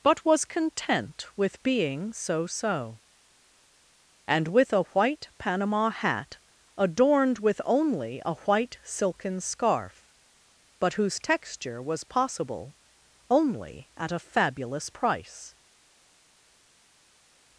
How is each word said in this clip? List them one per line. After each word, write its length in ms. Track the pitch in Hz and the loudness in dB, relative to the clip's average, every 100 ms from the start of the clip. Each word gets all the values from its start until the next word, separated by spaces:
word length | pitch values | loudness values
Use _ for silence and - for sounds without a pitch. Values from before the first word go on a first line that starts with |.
but 220 | 277 320 | 4 4
was 200 | 320 311 | 4 4
content 800 | - 349 320 - - 196 110 - - | 2 -2 -2 -2 0 0 -2 -12 -14
with 260 | - 190 - | -2 -2 0
being 500 | 262 254 151 135 208 | 0 0 0 -2 -8
so 340 | - - 160 170 | -8 -4 -2 -2
so; 520 | - 220 165 113 113 _ _ _ _ _ _ _ _ _ _ _ _ - | -4 -2 -2 -4 -12 _ _ _ _ _ _ _ _ _ _ _ _ 2
and 200 | 151 160 | 2 4
with 260 | 214 262 | 2 4
a 100 | 202 170 | 2 2
white 360 | 190 240 302 - _ | 2 2 0 -12 _
Panama 540 | 208 185 202 208 220 | -4 -2 0 0 0
hat 480 | 214 196 110 143 - _ _ _ | 0 -2 -2 -6 -18 _ _ _
adorned 640 | - 190 160 269 285 262 240 | -2 -2 4 4 6 2 2
with 240 | 214 196 | 0 0
only 540 | - 254 320 185 113 127 | 0 2 2 -2 -4 -6
a 80 | - | -6
white 460 | 160 - 208 247 - | -4 0 0 0 -10
silken 560 | - - 196 - 190 185 | -12 -2 -2 -2 -6 -6
scarf, 720 | - - 226 143 92 - _ _ _ _ _ _ _ _ | -6 -2 0 0 -4 -16 _ _ _ _ _ _ _ _
but 160 | 180 | -2
whose 240 | - 202 - | 0 -2 -2
texture 640 | - - - - 135 117 | 0 0 -2 -12 -10 -8
was 220 | 131 160 | -6 -6
possible 720 | - 247 262 - 139 101 117 - _ _ _ _ _ | -2 0 0 -4 -6 -8 -10 -18 _ _ _ _ _
only 600 | 262 311 143 82 - - - | 2 4 -2 -8 -14 -18 -8
at 160 | 160 | -6
a 80 | 170 | -6
fabulous 680 | - - 165 131 120 143 - | -2 2 2 0 -8 -8 -10
price. 680 | - 240 90 - - - - _ _ _ _ _ _ _ _ _ _ _ _ _ _ _ _ _ _ _ | -2 -2 -2 -6 -18 -20 -20 _ _ _ _ _ _ _ _ _ _ _ _ _ _ _ _ _ _ _